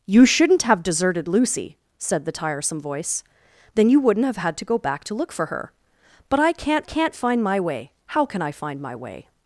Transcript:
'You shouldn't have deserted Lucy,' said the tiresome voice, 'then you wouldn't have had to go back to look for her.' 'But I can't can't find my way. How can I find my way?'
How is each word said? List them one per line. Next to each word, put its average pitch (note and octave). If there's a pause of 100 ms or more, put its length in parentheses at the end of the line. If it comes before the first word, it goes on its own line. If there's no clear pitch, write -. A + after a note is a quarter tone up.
'You A3
shouldn't E4
have G#3
deserted E3+
Lucy,' E3+ (200)
said D#3+
the D#3+
tiresome D#3
voice, C#3+ (520)
'then A3
you C#4+
wouldn't A#3
have A#3+
had E3
to -
go A#3
back C#3+
to G#3+
look D4
for D#3+
her.' - (580)
'But C4+
I D#4+
can't D4+
can't D#4+
find A#3+
my G3
way. D3 (160)
How D4
can G3+
I D3
find C#3+
my B2+
way?' A2 (180)